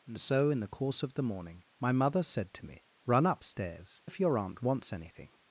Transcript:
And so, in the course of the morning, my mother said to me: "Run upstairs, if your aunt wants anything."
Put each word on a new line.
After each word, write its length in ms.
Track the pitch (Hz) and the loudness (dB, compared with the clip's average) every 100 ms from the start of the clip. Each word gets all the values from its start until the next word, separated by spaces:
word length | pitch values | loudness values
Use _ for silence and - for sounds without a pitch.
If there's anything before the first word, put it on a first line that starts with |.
And 140 | - 113 | -6 -2
so, 300 | - 135 147 | 2 4 4
in 100 | 135 | 2
the 80 | 104 | -2
course 360 | - 135 - | -4 -4 -2
of 100 | 135 | -4
the 100 | - | -2
morning, 400 | 123 95 85 85 - _ | -2 -4 -8 -14 -20 _
my 120 | 123 | 2
mother 320 | 127 135 180 | 4 4 2
said 300 | 175 - 95 | 0 0 -4
to 100 | - | -8
me: 180 | 78 - _ _ | -14 -16 _ _
"Run 200 | - 123 | 2 4
upstairs, 760 | 175 156 - - 92 82 90 - | 4 2 -2 -2 -6 -6 -8 -10
if 160 | - - | -10 0
your 180 | 180 123 | 2 2
aunt 240 | 95 - | 0 -2
wants 300 | 120 135 - | 0 0 -2
anything." 380 | 92 80 - 71 _ _ | -4 -10 -16 -20 _ _